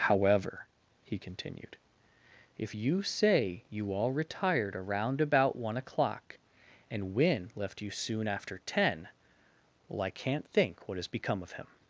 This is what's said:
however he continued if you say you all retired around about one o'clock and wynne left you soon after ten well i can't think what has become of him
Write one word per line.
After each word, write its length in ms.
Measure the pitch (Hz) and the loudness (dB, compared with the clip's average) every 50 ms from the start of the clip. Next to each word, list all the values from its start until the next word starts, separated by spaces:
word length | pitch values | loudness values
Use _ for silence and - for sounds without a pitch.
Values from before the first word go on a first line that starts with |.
| - | 4
however 600 | - 104 98 98 98 104 101 95 90 - - - _ _ _ _ _ _ _ _ | 4 4 6 8 6 6 6 4 -2 -8 -10 -16 _ _ _ _ _ _ _ _
he 160 | - 107 95 | -6 -6 -6
continued 580 | - 92 90 - - - 87 - - - - - _ _ _ _ _ _ _ _ _ - - - - _ _ | -6 -10 -12 -10 -8 -10 -10 -10 -14 -16 -18 -20 _ _ _ _ _ _ _ _ _ -20 -20 -20 -20 _ _
if 180 | - 110 - | -8 -8 -6
you 300 | - 104 107 127 170 190 | -6 -2 0 0 0 0
say 600 | 196 - - - 214 214 202 147 113 95 87 98 - _ | 0 -4 0 4 4 6 6 4 4 0 -4 -6 -10 _
you 240 | 107 104 104 101 | -6 -4 -2 -2
all 200 | 95 98 113 127 | 0 2 0 2
retired 640 | 131 147 160 - - - - 185 175 131 104 98 92 | 0 -2 -4 -4 -4 0 0 2 2 2 2 0 -4
around 440 | 92 92 98 101 101 107 123 135 139 | -6 -2 -2 0 0 0 0 2 0
about 360 | 156 147 147 135 135 135 - | 2 4 6 4 4 4 2
one 200 | - 117 107 110 | -2 -4 -4 -4
o'clock 640 | 127 - - - - 143 110 107 - _ _ - - _ _ _ _ - - - - _ _ | -4 -6 -4 0 0 0 0 0 -6 _ _ -20 -20 _ _ _ _ -20 -20 -20 -20 _ _
and 280 | 120 107 98 95 95 | -4 -4 -2 -2 2
wynne 340 | 117 151 180 160 104 87 110 - | 4 4 4 4 0 -2 -8 -6
left 260 | 107 101 95 - - | -4 -4 -4 -4 -6
you 80 | 104 101 | -8 -6
soon 380 | - - - - 113 110 110 107 | -6 -6 -4 -4 -2 -2 -2 -2
after 300 | 101 98 - - 98 92 | -2 -4 -6 -10 -12 -10
ten 500 | _ - - 202 202 151 87 80 87 - - _ _ _ _ _ _ _ _ _ _ _ _ _ _ _ | _ -4 0 2 2 2 0 -2 -10 -16 -20 _ _ _ _ _ _ _ _ _ _ _ _ _ _ _
well 140 | - 101 | -4 -2
i 80 | 95 95 | -2 -2
can't 380 | - - - 131 135 151 - | -4 -4 -2 -2 -2 -2 -4
think 400 | - - 214 160 98 - - - | 0 2 2 2 2 -2 -12 -10
what 120 | - 95 92 | -6 -6 -6
has 100 | 87 - | -6 -6
become 340 | - 117 - - 110 98 | -6 -4 -2 -2 -2 -2
of 100 | 87 - | -4 -8
him 160 | - - - - - _ _ | -12 -14 -14 -14 -20 _ _